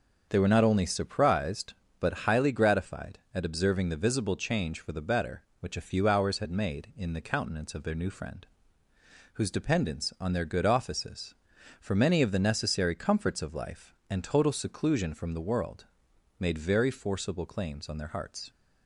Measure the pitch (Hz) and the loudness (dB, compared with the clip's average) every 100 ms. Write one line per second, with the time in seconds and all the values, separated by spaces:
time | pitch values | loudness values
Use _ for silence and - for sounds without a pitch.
0 | _ _ _ 101 98 113 113 104 87 - | _ _ _ 2 6 6 6 4 2 -2
1 | 78 - 143 85 76 - - - _ _ | -4 2 4 4 0 -6 -10 -16 _ _
2 | 87 - - 117 139 110 107 101 - 69 | -2 0 2 4 2 4 4 4 0 -12
3 | 78 - _ 95 85 80 95 95 90 78 | -12 -16 _ -4 -4 2 2 2 0 0
4 | 107 131 104 92 - 113 82 80 - 78 | 0 0 -2 -4 -2 -2 -2 -6 -8 -8
5 | 80 117 69 - _ _ 90 - - 92 | 0 0 0 -8 _ _ -8 -8 -2 2
6 | 104 101 98 - 80 90 101 71 - - | 4 4 2 -2 -4 -2 -2 -4 -10 -8
7 | 87 80 - 143 - 78 78 80 80 80 | -6 -6 -4 -4 -4 -8 -8 -8 -6 -4
8 | 90 - - 90 - _ _ _ _ _ | -4 -6 -12 -12 -20 _ _ _ _ _
9 | _ - - - 104 - - 170 104 69 | _ -20 -18 -4 -2 -2 0 0 0 -4
10 | - - 92 90 82 90 92 127 - - | -8 -4 -2 0 0 2 4 2 0 -8
11 | - - - _ _ _ - - - 98 | -10 -14 -18 _ _ _ -20 -20 -2 2
12 | 143 175 120 95 104 110 104 - 90 85 | 4 4 4 4 2 2 -2 0 0 0
13 | - 208 - - 78 73 - 87 - _ | 0 2 0 -4 -8 -6 -8 -10 -18 _
14 | _ 95 - 143 151 - - - 151 139 | _ -4 0 2 2 0 -8 -2 0 0
15 | 87 76 85 82 82 117 64 - - _ | -2 -4 -6 -4 -2 -2 -4 -10 -20 _
16 | _ _ _ _ 90 82 80 104 131 - | _ _ _ _ -2 0 2 2 2 -2
17 | 101 95 - 90 80 - 87 73 - 76 | -4 -4 -4 -6 -6 -6 -6 -8 -8 -8
18 | 76 - - - - _ _ _ | -6 -8 -10 -12 -16 _ _ _